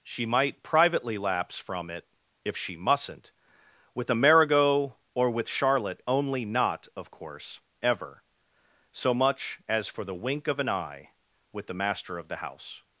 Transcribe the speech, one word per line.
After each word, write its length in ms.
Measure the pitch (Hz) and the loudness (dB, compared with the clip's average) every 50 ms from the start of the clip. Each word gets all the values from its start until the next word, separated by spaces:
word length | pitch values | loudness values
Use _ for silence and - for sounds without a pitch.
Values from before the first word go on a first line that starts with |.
| _ | _
She 220 | - - - 120 | -12 -8 -6 -2
might 380 | 113 117 127 139 143 - _ - | 0 2 2 2 0 -4 _ -6
privately 540 | - - 156 170 175 160 165 - 123 110 | 2 4 4 6 4 2 -2 -2 -4 -4
lapse 400 | 101 101 98 92 87 87 - - | -2 -2 -2 0 -2 -2 -4 -8
from 320 | - - - 95 90 82 85 | -14 -8 -6 -6 -6 -6 -6
it, 180 | 85 87 _ _ _ _ _ _ _ _ _ | -10 -10 _ _ _ _ _ _ _ _ _
if 140 | 104 101 | -6 -6
she 180 | - - - 87 | -6 -8 -8 -10
mustn't, 560 | 80 90 120 143 139 - - 78 - _ - _ _ _ _ _ _ _ - _ _ _ _ _ | -4 2 2 2 2 0 -10 -10 -14 _ -20 _ _ _ _ _ _ _ -20 _ _ _ _ _
with 160 | 123 123 - | -4 0 0
Amerigo 880 | 120 113 127 147 160 160 156 147 147 147 143 143 143 143 143 135 - _ _ _ _ | 2 6 6 8 8 8 6 6 4 4 6 4 4 2 0 -2 -8 _ _ _ _
or 160 | 127 127 123 | 0 0 2
with 180 | 113 117 113 | 2 0 -4
Charlotte 540 | - - - 143 135 139 127 107 98 92 - _ | -2 -2 0 2 4 4 2 0 -2 -6 -6 _
only 380 | - 131 139 143 135 135 131 117 | 0 0 2 2 0 -2 -4 -4
not, 420 | 104 110 127 120 98 82 - - - _ | -2 0 0 0 0 -2 -4 -10 -14 _
of 160 | 95 87 - | -14 -14 -14
course, 480 | - - 85 78 73 73 - - - - _ _ _ _ | -14 -14 -14 -14 -12 -14 -14 -16 -16 -18 _ _ _ _
ever, 420 | - 123 120 90 80 69 67 - _ _ _ _ _ _ _ _ _ _ _ _ _ _ | 0 0 0 0 -4 -14 -14 -20 _ _ _ _ _ _ _ _ _ _ _ _ _ _
so 220 | _ - - 127 120 | _ -2 0 0 2
much 460 | 123 131 135 135 - - - - - _ | 4 4 2 2 0 -8 -12 -12 -12 _
as 200 | - 110 110 104 | -2 -2 -2 -2
for 160 | - - - 101 | -4 -8 -8 -6
the 120 | 92 92 | -6 -6
wink 320 | 87 101 127 143 147 - | -6 -4 -4 -4 -4 -2
of 120 | 151 139 135 | -4 -2 0
an 100 | 135 120 | 0 0
eye, 420 | 101 92 82 73 71 69 76 - _ _ _ _ _ _ _ _ - | 0 0 -2 -4 -10 -14 -16 -20 _ _ _ _ _ _ _ _ -10
with 140 | 104 95 | -10 -8
the 60 | - 92 | -6 -4
master 440 | 90 98 101 101 - - - 90 | -2 0 -2 -2 -4 -6 -8 -10
of 100 | 85 80 | -10 -8
the 100 | 80 85 | -8 -8
house. 440 | - 82 71 65 67 - - - - _ _ _ _ | -8 -8 -10 -10 -12 -16 -18 -18 -18 _ _ _ _